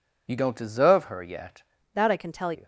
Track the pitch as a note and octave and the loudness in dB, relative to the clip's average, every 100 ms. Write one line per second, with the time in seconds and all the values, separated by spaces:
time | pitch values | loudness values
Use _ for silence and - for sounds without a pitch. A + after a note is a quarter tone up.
0 | _ _ - A#2+ C3 A#2 A2+ A2 D3+ F#3+ | _ _ -8 -2 -2 -2 -8 4 6 6
1 | - F#2 F2 E2+ F2+ - _ _ _ - | 2 -12 -10 -12 -14 -20 _ _ _ 0
2 | A3 F#3+ E3+ - F3+ D#3+ | 0 0 -4 -8 -8 -6